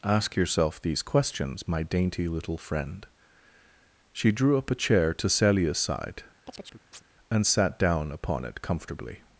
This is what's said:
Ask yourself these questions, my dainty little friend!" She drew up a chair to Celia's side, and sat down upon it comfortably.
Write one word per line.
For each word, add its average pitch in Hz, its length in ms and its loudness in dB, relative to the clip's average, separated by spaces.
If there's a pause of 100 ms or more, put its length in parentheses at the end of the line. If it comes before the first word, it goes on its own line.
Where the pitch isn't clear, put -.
Ask 104 320 2
yourself 82 460 2
these 80 220 -2
questions, - 640 -2
my 80 160 0
dainty 90 440 0
little 82 300 -4
friend!" 73 480 -6 (1040)
She - 200 2
drew 131 260 2
up 135 140 -4
a 123 40 2
chair 82 380 4
to - 160 -2
Celia's 95 480 4
side, - 460 -6 (1040)
and 107 160 2
sat 98 320 2
down 78 360 2
upon 69 320 -4
it - 180 -10
comfortably. - 640 -6 (160)